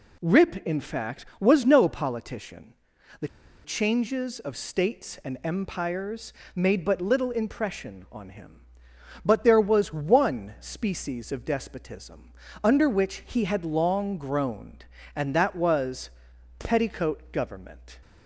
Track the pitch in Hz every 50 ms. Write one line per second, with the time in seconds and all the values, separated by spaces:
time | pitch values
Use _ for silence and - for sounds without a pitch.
0 | _ _ - _ - 165 175 294 349 339 - - - - 156 147 127 - - 131
1 | 110 110 131 - - - - - 196 220 311 285 226 247 302 269 196 160 - -
2 | 160 135 120 117 - - 131 104 - - 87 87 - - - _ _ _ _ _
3 | _ - - - 151 - - - - - - - - - - - 214 214 226 240
4 | 233 240 269 262 254 254 226 - - 143 123 - - - - 185 180 214 - -
5 | - - - - - 139 131 - - 165 170 190 196 - - 190 175 175 175 190
6 | 196 202 226 226 - - _ - - - - 180 180 190 202 196 156 196 196 180
7 | 180 202 247 262 262 254 240 233 220 214 - - 226 190 - - - 110 98 -
8 | 90 - - 110 101 92 92 104 - - - - - - - - - - - -
9 | - - - - - 190 220 220 - 240 226 220 208 196 220 208 208 - 156 156
10 | 143 156 220 277 285 208 135 117 98 101 - - - - - - - 202 180 -
11 | - 151 127 120 110 - 139 127 117 - 143 139 - - - - - - 110 95
12 | - - 82 - - - - - - - - - - 214 269 285 311 294 208 196
13 | 190 190 - - - - - 247 214 170 208 196 170 160 151 156 165 175 190 202
14 | 202 202 202 165 143 131 139 143 139 127 107 101 110 - - - - - - -
15 | - - - 147 147 139 135 160 180 - - 180 170 170 160 143 131 131 131 -
16 | - - - - - - - - - - - - - - 233 226 233 214 - -
17 | 175 156 - - - - - 156 123 - 107 95 90 85 78 - - - - -
18 | - - - - _